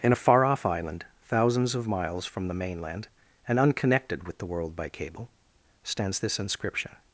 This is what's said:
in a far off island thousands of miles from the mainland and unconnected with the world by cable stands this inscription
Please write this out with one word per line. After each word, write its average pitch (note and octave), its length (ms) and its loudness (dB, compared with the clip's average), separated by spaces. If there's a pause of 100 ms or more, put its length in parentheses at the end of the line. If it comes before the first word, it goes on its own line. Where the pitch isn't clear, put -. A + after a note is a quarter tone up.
in A#2+ 80 6
a B2 60 6
far B2+ 300 6
off C#3 200 0
island E2+ 380 -2 (240)
thousands A#2+ 480 2
of A#2 100 -4
miles F#2 400 -2
from F#2 220 -6
the F2+ 60 -4
mainland F2+ 540 -6 (380)
and A#2+ 140 2
unconnected C3 640 2
with F2 120 -10
the G2 80 -8
world E2+ 280 -4
by D#2+ 140 -8
cable D#2+ 400 -10 (560)
stands G2 360 -2
this - 200 -2
inscription - 520 -6 (220)